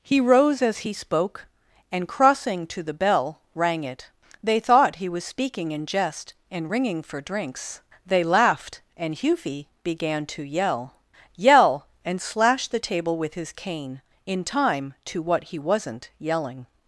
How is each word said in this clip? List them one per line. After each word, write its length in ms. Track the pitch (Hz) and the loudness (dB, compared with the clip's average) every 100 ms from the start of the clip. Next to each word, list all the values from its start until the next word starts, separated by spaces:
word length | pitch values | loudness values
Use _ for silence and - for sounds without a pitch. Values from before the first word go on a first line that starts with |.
He 160 | - 277 | 2 2
rose 420 | 247 254 294 277 | 6 6 6 4
as 180 | 240 208 | 0 0
he 140 | 220 | -8
spoke, 540 | 202 - 160 190 - - _ _ _ _ | -8 -2 0 0 -4 -20 _ _ _ _
and 160 | 180 175 | -6 -6
crossing 580 | - 269 277 - 185 165 | 4 4 4 -4 -6 -6
to 140 | - | -8
the 120 | 156 | -8
bell 480 | 151 196 180 135 156 _ | 0 2 2 0 -8 _
rang 300 | 160 170 165 | -2 -2 0
it. 260 | 139 127 - _ _ - | -6 -10 -18 _ _ -8
They 160 | 208 220 | 0 0
thought 360 | - 247 - | 6 6 6
he 120 | - 185 | 0 -6
was 160 | 175 | -6
speaking 480 | - - 262 202 160 | -8 -4 -4 -4 -6
in 140 | 151 | -6
jest 480 | 151 190 175 - - _ _ | -4 -2 -2 -6 -16 _ _
and 220 | 180 160 | -8 -4
ringing 340 | 226 254 160 | -2 -2 -4
for 180 | 151 147 | -6 -12
drinks; 600 | 143 202 147 - - - _ _ | -8 -8 -6 -10 -14 -16 _ _
they 180 | - 185 | -2 0
laughed, 580 | 165 190 233 156 - - _ | 4 4 4 2 -8 -20 _
and 180 | - 165 | -8 -8
Hughie 520 | 156 285 339 160 139 147 _ | -2 0 0 -2 -10 -12 _
began 420 | 175 165 160 151 147 | -6 -4 -2 -4 -6
to 160 | - | -10
yell, 520 | 143 156 190 123 127 _ _ _ _ | -6 -2 -2 -2 -6 _ _ _ _
yell, 520 | - 226 285 180 139 _ _ | 0 8 8 8 2 _ _
and 160 | 175 180 | -6 -6
slash 460 | - 214 226 262 - | -6 2 2 2 -4
the 100 | 233 | -6
table 380 | - 180 165 165 | -4 -4 -2 -4
with 180 | 156 | -4
his 160 | 180 160 | -6 -12
cane 480 | - 196 160 139 135 _ _ | -12 -10 -8 -10 -14 _ _
in 200 | - 185 | -8 -6
time 480 | 175 269 269 143 139 - | -4 0 0 0 -6 -12
to 160 | - 180 | -10 -8
what 240 | 160 170 | -2 -2
he 140 | - 165 | -2 -8
wasn't 520 | 147 214 139 113 - _ | -2 -2 -2 -12 -14 _
yelling. 480 | 156 165 139 131 120 _ | -4 -4 -4 -10 -18 _